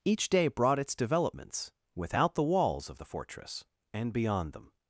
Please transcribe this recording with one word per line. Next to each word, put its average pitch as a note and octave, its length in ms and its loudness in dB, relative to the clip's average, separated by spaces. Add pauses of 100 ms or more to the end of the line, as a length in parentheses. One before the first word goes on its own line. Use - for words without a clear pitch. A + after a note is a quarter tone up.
Each - 260 0
day F3+ 180 4
brought C3+ 320 2
its - 160 -4
developments C3 760 -2 (220)
without A#2+ 400 0
the D#3 100 2
walls C#3+ 460 2
of - 100 -14
the - 80 -14
fortress, - 600 -10 (300)
and A2+ 180 -4
beyond G2+ 400 0
them. - 200 -16 (180)